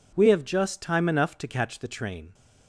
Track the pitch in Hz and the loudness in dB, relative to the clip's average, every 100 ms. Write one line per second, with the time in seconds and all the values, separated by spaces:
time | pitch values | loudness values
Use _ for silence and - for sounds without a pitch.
0 | _ - 214 190 135 185 190 - - 170 | _ 4 6 4 0 -2 -2 -6 -2 0
1 | 170 151 151 - 135 127 117 - 120 - | 2 2 0 -4 -8 -4 -4 -6 -12 -8
2 | 107 87 80 - _ _ | -8 -10 -16 -20 _ _